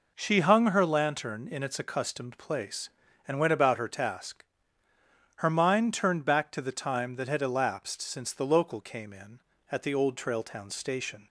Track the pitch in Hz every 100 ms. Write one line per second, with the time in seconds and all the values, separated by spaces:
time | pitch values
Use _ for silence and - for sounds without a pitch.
0 | _ - - 208 160 220 233 190 175 151
1 | 151 143 123 107 123 147 135 - - 143
2 | 120 - 123 - - 147 101 - - _
3 | _ _ - 139 160 151 135 117 113 -
4 | 120 92 - - - _ _ _ _ _
5 | _ _ _ - 165 165 170 208 233 -
6 | 196 170 143 147 147 - 131 - 143 123
7 | 123 127 127 147 135 127 123 98 - -
8 | - 139 120 - 135 160 170 113 - 117
9 | 107 98 101 120 _ _ _ 135 147 139
10 | 139 127 - 113 - 117 101 - - 131
11 | - 104 -